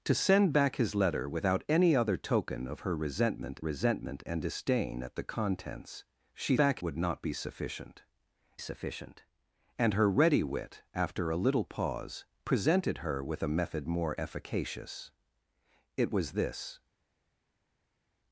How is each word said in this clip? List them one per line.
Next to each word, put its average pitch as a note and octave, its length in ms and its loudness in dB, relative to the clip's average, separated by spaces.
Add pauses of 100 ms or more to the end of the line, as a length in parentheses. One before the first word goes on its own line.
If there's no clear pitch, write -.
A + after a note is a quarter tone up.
To C3 100 4
send G3 360 4
back C#3 260 2
his G#2 180 0
letter D2+ 340 2
without F2+ 400 2
any E3 260 6
other G#2+ 220 2
token B1+ 500 -2
of D2 120 -6
her F2+ 160 -2
resentment C#2+ 640 -2
resentment C#2+ 640 -2
and E2 160 -2
disdain D2+ 640 -2
at B1 120 -10
the - 80 -4
contents, F#2 840 -4 (280)
she - 220 0
back C#3+ 260 2
would D#2+ 160 -2
not F2 240 0
be D2+ 100 -2
sufficient - 720 -8 (540)
sufficient; - 640 -10 (580)
and A2+ 160 2
her G#2 140 4
ready C3 340 4
wit, C2+ 400 -6 (100)
after F2 380 -2
a E2 60 0
little A2 280 2
pause, A#1 600 -6 (200)
presented A#2+ 540 2
her C#2 240 -2
with D2+ 180 -4
a D#2 80 0
method D#2 380 0
more E2 320 0
efficacious. - 920 -6 (880)
It A#2 140 2
was E2+ 220 2
this. E2+ 480 -4 (1500)